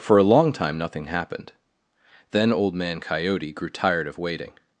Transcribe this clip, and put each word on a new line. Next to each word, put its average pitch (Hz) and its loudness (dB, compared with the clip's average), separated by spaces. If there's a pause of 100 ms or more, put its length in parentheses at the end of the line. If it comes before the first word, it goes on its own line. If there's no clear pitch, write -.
For 107 6
a 101 6
long 135 6
time 78 -4
nothing 80 -8
happened. 82 -8 (800)
Then 107 2
Old 98 0
Man 87 -4
Coyote 80 -4
grew 82 -8
tired 85 0
of 73 -12
waiting. 85 -8 (260)